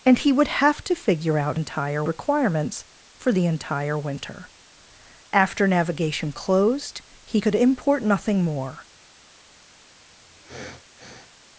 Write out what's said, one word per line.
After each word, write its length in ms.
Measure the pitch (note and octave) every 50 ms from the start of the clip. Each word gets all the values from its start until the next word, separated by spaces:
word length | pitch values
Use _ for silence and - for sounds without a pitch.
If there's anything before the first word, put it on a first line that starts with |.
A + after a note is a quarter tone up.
| _
And 140 | C4 B3+ -
he 140 | - D4 C4
would 140 | C4 D4
have 360 | - - - C#4 D4 D4 - -
to 100 | - F4+
figure 420 | - - - F3+ D3+ D#3+ D#3+ D3+
out 220 | D3+ C#3+ D3 D#3
entire 500 | D#3+ D#3 - - D#3 C#3+ C#3+ D3 D3+ D3+
requirements 800 | D#3 E3 - - - C#4+ D4+ C#4 G3+ D#3+ D#3 D3+ - - - - - - - - - -
for 160 | - - C4 G#3+
the 140 | F#3 F3
entire 500 | E3+ D#3+ D3+ - - D3+ C#3+ C#3+ D3 D3+
winter. 540 | D3+ D3 D3 C#3 C#3+ - - - - F3+ - - - - - - - - - - - - - - - - - -
After 340 | G3+ F#3+ F#3 - - G3+
navigation 640 | G3 F#3 F3 E3+ F3 D#3+ C#3+ E3 D3+ - - - D3+ -
closed, 680 | - - - F#3+ F#3+ G3+ A3 B3+ C#4+ - - - - - - - - -
he 160 | - - G#3+
could 160 | - A3 F#3+
import 480 | - B3 B3+ C4+ - - C#4+ C#4+ C4+ G3
nothing 400 | G#3+ G3+ F3+ - A3 G3+ F#3+ F3
more. 420 | E3 D3+ C#3 C3 C3 D#3 - - - - - - - _ - - - - - - _ - - - - - - - - - - - - - - - - - - - - B2+ B2+ C3+ - - - - - - - - - - - - - - - - - -